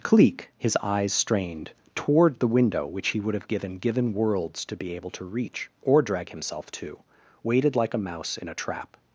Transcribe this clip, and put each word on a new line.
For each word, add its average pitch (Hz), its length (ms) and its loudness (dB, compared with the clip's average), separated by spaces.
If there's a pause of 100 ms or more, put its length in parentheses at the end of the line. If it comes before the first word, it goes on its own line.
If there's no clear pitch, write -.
Cleek, 165 540 6
his - 240 0
eyes 101 300 0
strained 87 600 -2 (220)
toward 151 460 4
the 123 80 2
window 110 380 2
which 90 240 -6
he 107 100 -2
would 101 140 -2
have 101 140 -6
given 95 300 -4
given 117 360 0
worlds 98 500 -2
to - 120 -8
be 87 200 -8
able 90 140 -10
to - 160 -12
reach 107 440 -8 (120)
or 139 200 6
drag 92 280 -4
himself 78 420 -10
to, - 300 -12 (420)
waited 131 340 2
like 117 180 0
a 110 100 -2
mouse 85 320 -8
in 85 120 -10
a 82 60 -10
trap. - 440 -8 (160)